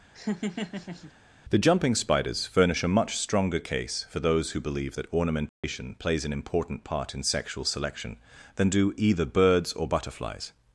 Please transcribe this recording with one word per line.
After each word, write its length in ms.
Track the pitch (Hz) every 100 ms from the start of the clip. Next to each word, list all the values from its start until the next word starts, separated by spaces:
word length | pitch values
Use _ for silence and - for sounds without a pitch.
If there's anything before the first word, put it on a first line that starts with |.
| _ - - 190 208 175 202 196 - 175 156 _ _ - -
The 80 | 110
jumping 380 | 151 180 143 110
spiders 500 | - 73 65 58 -
furnish 380 | - 90 82
a 60 | 87
much 260 | 101 - -
stronger 420 | - 104 95 80
case 480 | - 67 60 - -
for 100 | 85
those 320 | 82 80 76
who 80 | 78
believe 380 | 76 71 69 -
that 160 | -
ornamentation 800 | 82 85 78 76 _ - - 64 -
plays 260 | 87 80 73
an 80 |
important 500 | 71 - 87 76 65
part 300 | - 78 65
in 80 | 67
sexual 420 | - 73 - -
selection 520 | - 71 71 - - 55 _ - - -
than 120 | 98
do 280 | 98 98 -
either 280 | 107 87 73
birds 460 | 95 95 90 85
or 140 | - 80
butterflies. 680 | 82 - - 58 50 - _ _